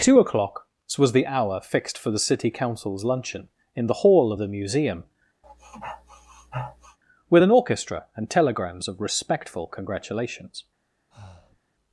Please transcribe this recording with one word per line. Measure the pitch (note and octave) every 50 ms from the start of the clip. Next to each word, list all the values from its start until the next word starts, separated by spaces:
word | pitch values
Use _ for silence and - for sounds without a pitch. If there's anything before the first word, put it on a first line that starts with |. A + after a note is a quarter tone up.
Two | - B3+ C4+
o'clock | B3+ F#3 - - A2 G2+ G2 - - _ _ _ _ _ - -
was | - C#3 B2
the | A2+ B2+ -
hour | C3+ C3+ C3 A2+ G2+ F#2+ F2+
fixed | - - - C3 - - -
for | - - A#2+
the | G#2+ G#2 -
City | - C#3 A#2 - A#2
Council's | - - C3+ A#2+ A2+ - - G#2+ G2 G2 G2+
luncheon | A#2+ B2+ B2+ B2 - - F2+ - _ _ _ _ _ _
in | - A#2+
the | A2 - -
hall | - G3+ G3 E3+ B2+ A2
of | G#2
the | G2 G#2+
Museum, | G2 G2+ G2+ G2+ G2 A2 D3 D#3 A#2+ F#2 - - _ _ _ _ _ _ _ _ - - _ _ - - - - - - - _ _ - - _ _ - - _ _ - B2+ B2+ - - _ _ - _ _ _ _ _ _ _ _
with | E3+ E3+
an | F#3 F#3+
orchestra | A3+ B3+ - - A2 - - - F2+ D#2 - _ _
and | - A2 -
telegrams | - F3+ D#3+ C3 G#2+ - F#2+ F2 E2+ F2+ F2+
of | - F#2 F2+
respectful | G#2 G2 - - - - E3 D3 - - - - E2
congratulations. | - - - G2 F#2 G2+ F#2 - - G#2+ A2 B2 A#2+ - - F#2 - _ - - _ _ _ _ _ _ _ _ _ _ A2 G2+ F#2 F2+ E2+ _ _ _ _ _ _ _ _ _ _